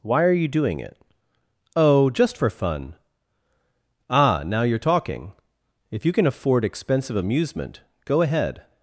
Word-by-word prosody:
Why 120 +9 +1
are 180 +1 +5
you 170 -2 +1
doing 140 - -1
it?" - - -13 0.8
"Oh, 140 -4 +5
just 245 - +1
for 120 - 0
fun." 80 -10 -6 1.1
"Ah, - - +4
now 110 +6 -2
you're 120 -1 0
talking. 160 - -2 0.6
If 110 +4 -9
you 170 - +2
can - - +3
afford 130 -3 0
expensive 130 +2 -2
amusement, 125 - -3 0.2
go 145 +4 +1
ahead." 160 -2 -1
135 Hz, 145 wpm, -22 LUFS, 110-160 Hz, 1.1 s, are